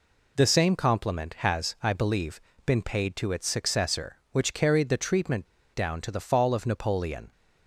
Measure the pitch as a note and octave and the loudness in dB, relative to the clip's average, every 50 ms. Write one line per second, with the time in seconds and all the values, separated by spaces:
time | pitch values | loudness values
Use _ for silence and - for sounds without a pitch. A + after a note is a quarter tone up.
0 | _ _ _ _ _ _ _ - C#3 - - E3+ E3 F3+ F#3 - - C3 A#2 G#2+ | _ _ _ _ _ _ _ 4 4 6 6 4 4 4 2 2 2 2 2 2
1 | - A2 F2+ E2 D#2 E2+ - - - G2+ E2+ E2 D#2 - - _ - A2+ G2+ - | 0 -4 -4 -4 -6 -8 -8 -2 0 0 0 0 -4 -6 -8 _ -2 -2 0 0
2 | A2 G#2 A2 G2+ E2+ D2+ - - - _ _ - _ - C3 A2+ - - - G#2+ | 0 0 0 0 -2 -4 -8 -12 -20 _ _ -6 _ 0 0 0 0 -2 -2 0
3 | G2 G2 F#2 - - G2+ F2+ E2+ - - - A2 - - - A2+ F2+ - - - | 0 0 -2 -4 -4 -2 -4 -4 -4 -4 -4 -2 -2 -2 0 0 0 0 -2 -6
4 | - - - _ _ _ _ C3 C3 - - - E3 D3+ D3+ D#3 D3+ B2+ C3+ - | -6 -10 -16 _ _ _ _ -2 -2 -2 -2 0 2 4 4 2 2 0 -2 -2
5 | - - F#3+ F#3+ F3+ - C3+ G2+ - _ _ _ _ _ _ - G2 E2 E2 E2 | 0 0 0 0 0 -2 -4 -4 -6 _ _ _ _ _ _ -4 -2 -2 -2 -4
6 | - - G2 G2+ - - C3+ B2 B2 B2+ B2 A2 - B2 G#2+ - - A2+ G2+ F#2 | -6 -6 -6 -6 -2 2 2 2 4 2 0 0 0 -2 -4 -2 -2 -2 0 0
7 | F2 D#2+ D2+ A#1+ A#1 - _ _ _ _ _ _ _ | -2 -4 -6 -8 -10 -16 _ _ _ _ _ _ _